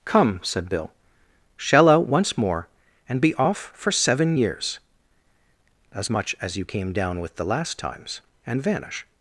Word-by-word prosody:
"Come," 95 -3 +4
said 90 -1 -3
Bill, - - -5 0.6
"shell 155 +4 +7
out 155 +2 +7
once 195 +2 +1
more, 90 -7 -1 0.4
and 130 +1 -3
be 160 0 +4
off 205 - 0
for 205 - -2
seven 160 -4 +3
years. 125 -5 -1 1.1
As - - -5
much - - -2
as 95 0 -5
you 95 - -5
came 95 -1 -6
down 90 -3 -3
with 85 -1 -10
the - - -4
last - - -3
times, - - -9 0.2
and 125 +3 -3
vanish." 210 +8 -4
120 Hz, 165 wpm, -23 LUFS, -, 1.1 s, shell